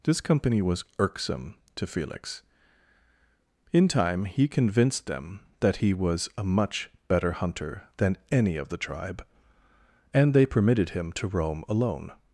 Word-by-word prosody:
This 155 +2 +2
company 130 - +2
was 90 -1 -1
irksome 65 +1 -3 0.2
to - - -4
Felix. - - -7 1.3
In 175 +2 +7
time 95 - +1
he 120 +9 +2
convinced 125 -2 +2
them 85 +10 -9 0.2
that 95 - +3
he 105 -2 +2
was 90 -2 -1
a 105 - -4
much 100 +2 0 0.2
better 90 -1 +2
hunter 90 -1 -6
than 95 -1 +1
any 105 - +3
of 70 -2 -7
the - - -6
tribe, - - -8 0.9
and 140 +1 +6
they 135 -1 +8
permitted 110 -7 +3
him 85 -2 -6
to 105 - -3
roam 80 -4 -3
alone. 115 +3 -2
100 Hz, 145 wpm, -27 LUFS, 90-125 Hz, 1.3 s, they